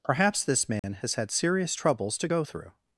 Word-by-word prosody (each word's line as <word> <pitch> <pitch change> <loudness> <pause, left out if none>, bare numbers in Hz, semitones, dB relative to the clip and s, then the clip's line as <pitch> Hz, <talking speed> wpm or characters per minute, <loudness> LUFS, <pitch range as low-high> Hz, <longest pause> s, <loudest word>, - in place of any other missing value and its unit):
"Perhaps 205 +1 +3
this 135 -2 +3
man 105 -3 -4
has 115 +4 -2
had 110 -3 -4
serious 175 +5 +1
troubles 110 -10 0
to 175 - -2
go 170 -2 0
through?" 150 - -11
150 Hz, 200 wpm, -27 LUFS, 110-175 Hz, -, Perhaps